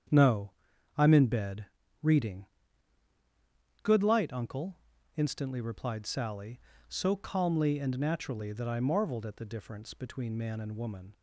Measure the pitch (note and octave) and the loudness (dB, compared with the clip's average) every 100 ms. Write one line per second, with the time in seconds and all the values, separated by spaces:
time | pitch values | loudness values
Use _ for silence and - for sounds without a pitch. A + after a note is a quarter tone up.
0 | _ D3 C3+ G#2+ G2 _ _ _ _ - | _ 8 8 4 -6 _ _ _ _ 4
1 | D3+ D#3 B2 A2+ G2 G2 G#2 _ _ _ | 8 8 8 2 -2 -8 -12 _ _ _
2 | D3+ D#3 A2 F#2 G2+ _ _ _ _ _ | 2 2 2 -10 -16 _ _ _ _ _
3 | _ _ _ _ _ _ _ _ - G#3+ | _ _ _ _ _ _ _ _ 2 4
4 | G#3 A3+ F3 B2+ A#2 C3 F#3 F3+ _ _ | 4 2 0 -4 -6 -6 -8 -10 _ _
5 | _ - D3+ - C3+ B2+ A#2 A2+ B2+ A2 | _ -2 -2 -2 -6 -4 -6 -6 -6 -6
6 | G#2 - A#2 G2+ G#2 B2 - - - - | -6 -6 -6 -6 -12 -14 -20 -20 -14 -4
7 | F#3 G3 - F#3 F3+ E3 D3+ D3 C3+ B2+ | -2 -2 -4 -2 0 2 2 0 -2 -2
8 | D3 D#3+ - A2 G#2 G#2+ A#2+ A#2+ B2+ F3+ | -2 -2 -6 -6 -6 -6 -4 -2 0 0
9 | G3+ A#2+ G#2+ - G#2+ A2+ - G#2 G#2+ - | -2 -4 -8 -10 -10 -10 -10 -14 -12 -12
10 | C3 - A#2+ A2+ A2+ A2 G#2+ G#2+ A#2 G2 | -10 -6 -4 -4 -4 -4 -6 -6 -6 -8
11 | F#2 - | -14 -18